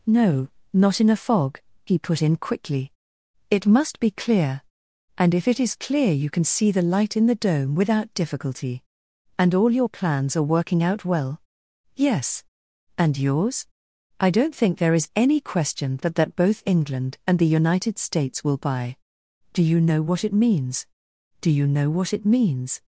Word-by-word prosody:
"No, 200 - +3 0.2
not 195 +1 +4
in 220 -1 +6
a 220 - +5
fog," 195 - -1 0.3
he 185 -4 +1
put 165 -1 -3
in 155 +1 +3
quickly. 145 - -5 0.6
"It 205 -1 +1
must 255 +9 +4
be 225 -2 +1
clear." 170 - 0 0.6
"And 175 -1 +3
if 175 +4 -1
it 245 -1 +2
is 235 -5 0
clear 275 -6 0
you 145 +1 -2
can 170 +3 -1
see 210 +6 +2
the 190 -2 +1
light 195 +4 0
in 220 +1 +4
the 240 - +3
dome 150 -10 -1
without 215 +3 0
difficulty." 135 - -5 0.5
"And 180 -1 +3
all 215 +6 +4
your 245 0 +1
plans 140 -8 -2
are 160 - +1
working 165 +3 +1
out 185 +3 -1
well?" 155 -5 -2 0.6
"Yes. 265 - 0 0.5
And 155 -5 +2
yours?" 145 - -1 0.5
"I 190 - +4
don't 260 - +1
think 210 -8 +1
there 165 -3 +2
is 165 -2 +1
any 265 +8 +4
question 145 - -3
that 165 +5 -4
that 160 -2 0
both 190 +4 +1
England 140 -8 -1
and 180 -1 +2
the 170 - +4
United 165 +7 +1
States 140 -6 -3
will 145 -2 0
buy. 130 -2 -5 0.6
Do - - +1
you 165 0 +3
know 165 -1 +2
what 175 +4 -2
it 215 -1 -2
means? 195 - +1 0.6
Do - - +1
you 145 -1 +2
know 145 0 +1
what 180 +4 -2
it 210 0 -3
means?" 185 - +1
175 Hz, 175 wpm, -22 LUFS, 145-215 Hz, 0.6 s, in